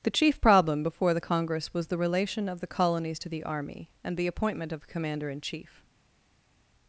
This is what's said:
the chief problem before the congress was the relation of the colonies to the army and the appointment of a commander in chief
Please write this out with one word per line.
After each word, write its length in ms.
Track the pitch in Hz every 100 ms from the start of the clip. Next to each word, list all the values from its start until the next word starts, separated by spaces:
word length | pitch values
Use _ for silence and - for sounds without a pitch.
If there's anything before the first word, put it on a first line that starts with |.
the 80 | -
chief 300 | - 311 -
problem 460 | 233 196 160 151
before 280 | 156 - 180
the 80 | 165
congress 540 | - 170 165 160 -
was 160 | 175 165
the 80 | 175
relation 520 | 175 180 202 - 196
of 120 | 180
the 60 | 180
colonies 520 | - 175 170 160 160
to 120 | 160
the 140 | 160
army 460 | - 151 143 - 165 _
and 140 | 175 175
the 100 | 175
appointment 460 | - 214 165 156
of 100 | 156
a 40 | -
commander 420 | 170 156 151 147
in 100 | 143
chief 440 | - 156 - - _ _ _ _ _ _ _ _ _ _